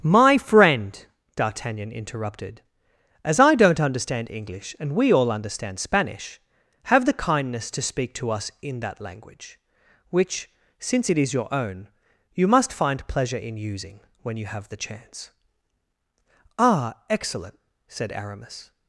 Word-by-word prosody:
"My 255 - +8
friend," 150 - +5 0.3
D'Artagnan 110 0 -4
interrupted, 105 -2 -10 0.6
"as 155 0 0
I 285 +4 +10
don't 190 - +6
understand 130 -5 -2
English 100 -3 -11
and 150 -1 -5
we 250 -2 +5
all 125 -2 +4
understand 105 -3 -7
Spanish, 195 - -2 0.4
have 255 +1 +5
the 290 - +3
kindness 130 - -2
to 140 - -6
speak 125 -1 -4
to 120 -3 -4
us 110 -1 -4
in 135 -4 -8
that 110 -2 -8
language, - - -16 0.5
which, 185 +1 -1 0.3
since 250 -6 0
it 175 - +2
is 140 -3 +1
your 125 +1 -3
own, 105 -7 -5 0.4
you 185 +1 +1
must 255 +3 +5
find 140 -2 -2
pleasure 125 -3 -3
in 110 0 -10
using 100 -1 -10 0.2
when 115 -2 -7
you 110 - -8
have 105 0 -11
the 110 - -12
chance." 110 +2 -11 1.3
"Ah! - - +3 0.2
excellent!" - - -4 0.3
said - - -8
Aramis. 100 0 -12
120 Hz, 145 wpm, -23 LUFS, 105-160 Hz, 1.3 s, I